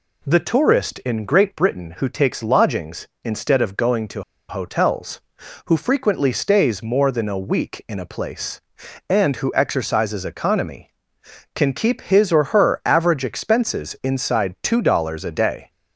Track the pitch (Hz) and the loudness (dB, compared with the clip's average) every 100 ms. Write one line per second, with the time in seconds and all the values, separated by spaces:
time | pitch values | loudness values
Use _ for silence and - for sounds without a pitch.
0 | _ _ 139 165 - 254 294 113 - - | _ _ 0 2 4 2 4 4 0 -6
1 | 127 113 104 170 202 - 180 92 85 85 | -4 -4 2 2 2 2 -2 0 -12 -4
2 | - - 135 - 110 135 214 117 78 - | -4 0 0 0 0 2 2 0 -6 -14
3 | - _ 117 107 - 135 110 98 120 117 | -18 _ -6 -4 0 2 2 0 0 0
4 | 107 110 - _ - 101 87 - 175 82 | -4 -8 -12 _ -10 -8 -6 0 0 0
5 | - - _ _ - - - 160 - 277 | -10 -16 _ _ -20 -20 -2 -2 0 0
6 | 214 180 139 120 - 202 143 101 113 123 | 0 2 0 0 2 2 2 0 -2 0
7 | 139 120 107 98 98 185 104 - - 98 | 2 0 -2 -4 -2 -2 -2 -10 -10 -8
8 | 87 - 80 - - - _ _ - - | -8 -6 -6 -6 -10 -12 _ _ -20 -20
9 | _ 202 165 131 135 127 139 139 113 113 | _ 0 2 0 -2 0 0 -2 -2 -2
10 | 107 104 87 - 185 208 90 64 - _ | -2 -4 -6 -4 -2 -2 -2 -8 -18 _
11 | _ _ - - _ - 139 135 226 247 | _ _ -20 -20 _ 0 0 2 -2 -2
12 | - 196 196 165 139 214 139 - - 151 | 2 2 4 2 4 4 4 2 2 2
13 | 170 151 127 - - 240 226 82 73 - | 4 0 -2 -6 0 2 2 -4 -6 -6
14 | 131 131 - 117 98 - - 240 160 90 | -2 -2 0 0 0 -4 -2 2 4 2
15 | 80 80 90 82 107 57 - _ _ | 0 -4 -4 0 0 -2 -14 _ _